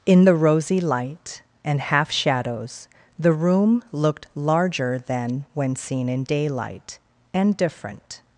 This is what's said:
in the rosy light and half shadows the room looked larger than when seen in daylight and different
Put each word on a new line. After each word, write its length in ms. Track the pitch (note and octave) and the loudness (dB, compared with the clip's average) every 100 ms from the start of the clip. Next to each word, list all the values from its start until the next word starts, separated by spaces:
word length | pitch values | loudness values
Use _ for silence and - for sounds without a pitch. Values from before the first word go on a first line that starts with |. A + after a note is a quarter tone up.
in 220 | - F3+ | 6 6
the 80 | F#3+ | 8
rosy 480 | E3 D#3 D#3 D#3 F#3 | 6 4 2 0 -2
light 600 | F3 B2 B2 D#3 - - _ _ | 0 -2 -4 -12 -16 -18 _ _
and 160 | D3 C#3+ | -4 -4
half 300 | B2+ D3 D3 | 0 0 0
shadows 800 | - D3+ B2+ A#2+ A#2 A2+ - - _ _ - | -2 0 -2 -4 -8 -10 -14 -20 _ _ -2
the 140 | E3 | 0
room 500 | D#3 E3+ F#3 G#3+ A#3+ - | 2 2 2 4 2 -2
looked 360 | D3 D3+ D3 - | 0 0 0 -12
larger 720 | D3 D3 D#3+ F3+ E3 B2+ B2+ B2 | -6 0 2 0 -2 -2 -4 -4
than 360 | B2+ A#2+ B2+ C#3+ | -4 -4 -6 -6
when 200 | D3 C3+ | -4 -2
seen 340 | C3 - C3 B2 | -4 -6 -4 -2
in 140 | B2+ | -4
daylight 760 | C3 D3 D3+ C3 A2 F#2+ - - _ _ _ | -2 -2 -2 -4 -8 -12 -18 -20 _ _ _
and 240 | F#3 G3+ G3+ | 0 0 0
different 640 | E3+ - A2 G2+ _ - _ | -2 -4 -14 -14 _ -20 _